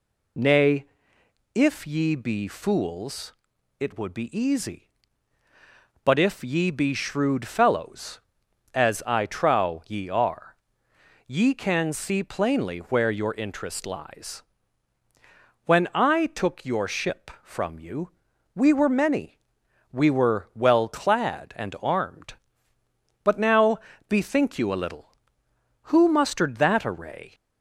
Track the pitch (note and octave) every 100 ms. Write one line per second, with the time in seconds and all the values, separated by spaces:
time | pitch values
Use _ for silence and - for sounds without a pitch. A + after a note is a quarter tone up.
0 | _ _ _ - C3 D3 C#3+ C#3+ - _
1 | _ _ _ _ _ G#3+ D4 - D3 D3+
2 | D#3+ D3+ A#2 G#2+ G2+ - - G3 F2 E2+
3 | B2 - - _ _ _ _ _ C#3 -
4 | G2+ G2+ A#2 G#3 C4 C#4 - - _ _
5 | _ _ _ _ _ _ - _ _ _
6 | - C3+ F#3+ - B2+ D#3 F3+ C#3 C#3 C3+
7 | - C#3+ C#3+ C3 A#2 - A#3 F2 - -
8 | - - _ _ _ _ _ B2+ A#2+ G#2+
9 | B2 A#2 G#2 - E3 A#2+ F2+ E2 - G#2+
10 | F#2 G2+ A2+ - - _ _ _ _ _
11 | _ _ - C#3 B3 C4 G3+ E3+ D#3+ D3
12 | - G3 F#3+ - G#3+ C#4 G2+ F2 - B2
13 | A2+ G#2 G#2+ A2 G#2 - F#2 - F#2+ F2+
14 | - - - - _ _ _ _ _ _
15 | _ _ _ _ _ _ - F3 F3 E3+
16 | C4 D#4+ D#4+ - F3+ - C3 A2+ G2 -
17 | - - - - - - F2 D#2+ E2 B2
18 | F3+ _ _ _ _ F3 C#4 C#4 D4 C4
19 | D4+ B3 E2 _ _ _ _ _ _ B2
20 | D3+ C3 B2 G#2+ - A2+ B2+ A#2 A2+ -
21 | G3+ A3 G3+ D#2+ - - G#2 - C3 F3+
22 | G#2 - - - _ _ _ _ _ _
23 | _ _ - G3+ A3 A3 A3 A3 - -
24 | _ G#3 - C#4+ C#4+ - G#2+ F#2+ F2 D2+
25 | _ _ _ _ _ _ _ _ - D#4+
26 | E4+ D4+ C#4+ - D#3 A2+ D3 A3 - E2
27 | D#2+ - - _ _ _